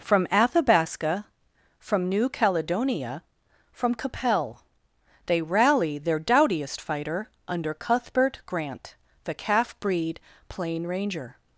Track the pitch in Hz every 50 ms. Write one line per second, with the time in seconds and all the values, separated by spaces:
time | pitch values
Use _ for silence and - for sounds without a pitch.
0 | - - 208 190 185 - - 202 226 247 - 339 277 - 208 165 160 - - -
1 | - 156 170 202 208 _ _ _ _ _ _ _ _ _ _ _ - - 220 185
2 | 180 180 190 202 233 262 - - 240 202 185 165 156 156 170 208 254 269 240 156
3 | 127 117 131 160 _ _ _ _ _ _ _ _ _ _ _ - - 240 240 -
4 | - 262 - - - 247 214 175 143 113 117 - _ _ _ _ _ _ _ _
5 | _ _ _ _ _ - 175 170 160 156 175 208 240 277 294 254 175 156 147 147
6 | 147 170 160 156 160 - 240 277 311 262 190 151 147 143 - - - - 156 147
7 | 147 147 160 185 214 _ _ _ _ - 180 175 160 156 156 _ - - 233 247
8 | - - _ 254 262 269 - - _ - 185 170 156 143 127 - - - - _
9 | _ _ _ _ _ - 156 - - - 208 214 240 - - _ - 202 185 170
10 | 165 165 160 - _ - - _ _ _ - - 180 165 165 165 170 170 180 190
11 | 202 202 180 160 131 123 - _ _ _ _